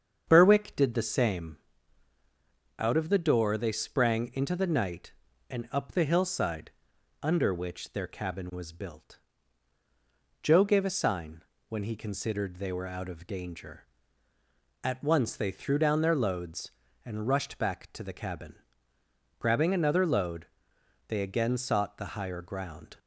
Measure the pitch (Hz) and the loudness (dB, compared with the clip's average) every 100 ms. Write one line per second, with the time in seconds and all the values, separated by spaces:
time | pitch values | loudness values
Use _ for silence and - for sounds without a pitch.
0 | _ _ _ 165 185 208 - - 135 117 | _ _ _ 8 10 6 2 0 2 2
1 | - - 117 90 82 76 _ _ _ _ | -2 2 2 0 -6 -12 _ _ _ _
2 | _ _ _ _ _ _ _ - 113 139 | _ _ _ _ _ _ _ -4 0 0
3 | 160 190 160 120 107 104 113 - - - | 2 0 4 4 4 2 0 -2 -4 2
4 | 120 113 120 - 139 175 185 143 95 87 | 4 2 0 -2 -2 -2 0 0 0 -6
5 | - - _ _ _ 123 120 139 131 - | -14 -20 _ _ _ -8 -4 -6 -2 -2
6 | 147 170 185 - 95 80 - _ _ _ | 2 2 0 -2 -2 -4 -12 _ _ _
7 | _ _ 147 170 107 87 90 - - 107 | _ _ 0 2 2 0 -4 -6 -8 -8
8 | 90 - 101 90 90 90 82 85 92 78 | -8 -6 -6 -4 -8 -8 -10 -10 -10 -10
9 | _ - _ _ _ _ _ _ _ _ | _ -20 _ _ _ _ _ _ _ _
10 | _ _ _ _ - 165 202 202 190 - | _ _ _ _ 4 6 6 2 0 -2
11 | 127 92 78 80 _ _ _ 110 101 113 | -2 -2 -6 -14 _ _ _ -4 -4 -6
12 | 107 98 113 104 98 87 95 90 92 92 | -6 -6 -4 -4 -4 -6 -6 -4 -6 -6
13 | 92 82 - 98 90 85 82 73 _ _ | -8 -10 -8 -8 -6 -10 -14 -18 _ _
14 | _ _ _ _ _ _ _ _ 131 127 | _ _ _ _ _ _ _ _ -6 -2
15 | 143 160 113 - 101 - - 143 151 151 | 2 2 2 0 -4 -2 -2 2 2 2
16 | 160 151 107 90 85 82 - _ _ _ | 2 2 0 0 -6 -10 -14 _ _ _
17 | 123 107 107 135 - - 107 90 - - | -8 -4 0 0 -2 -4 -2 -2 -12 -12
18 | 95 92 101 85 78 - _ _ _ _ | -10 -8 -8 -8 -10 -18 _ _ _ _
19 | _ _ _ _ 117 117 165 190 147 170 | _ _ _ _ 0 2 2 2 2 2
20 | 180 113 90 85 - _ _ _ _ _ | 2 2 0 -4 -12 _ _ _ _ _
21 | _ 107 98 117 117 123 - 107 104 - | _ -4 -2 0 0 -2 0 0 0 -6
22 | 92 107 95 90 85 95 92 80 - - | -8 -6 -6 -6 -6 -8 -6 -10 -16 -20